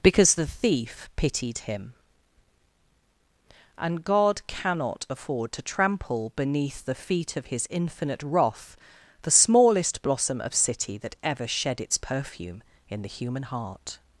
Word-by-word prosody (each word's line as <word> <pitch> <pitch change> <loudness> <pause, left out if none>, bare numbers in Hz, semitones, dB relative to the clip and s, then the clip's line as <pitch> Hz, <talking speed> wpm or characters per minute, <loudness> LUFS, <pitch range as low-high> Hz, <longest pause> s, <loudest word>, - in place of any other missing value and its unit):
Because 190 -1 +8
the 165 -2 -2
thief 120 - -2
pitied 125 -6 -2
Him. 105 +2 -9 1.8
And 165 0 -4
God 205 +2 +3
cannot 180 -5 -3
afford 130 -4 -6
to - - -7
trample 155 - -2
beneath 140 -1 -3
the 130 - -3
feet 175 +2 -4
of 150 -5 -7
His 125 -3 -3
infinite 165 -5 -5
wrath 145 -7 0 0.5
the 160 - -4
smallest 225 -2 +7
blossom 135 -2 0
of - - -7
city 100 - +2
that - - -11
ever - - -3
shed - - -2
its - - +1
perfume 130 - -8 0.3
in 105 +1 -8
the 100 - -9
human 125 +5 -7
heart! 115 -7 -10
140 Hz, 135 wpm, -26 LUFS, 120-175 Hz, 1.8 s, Because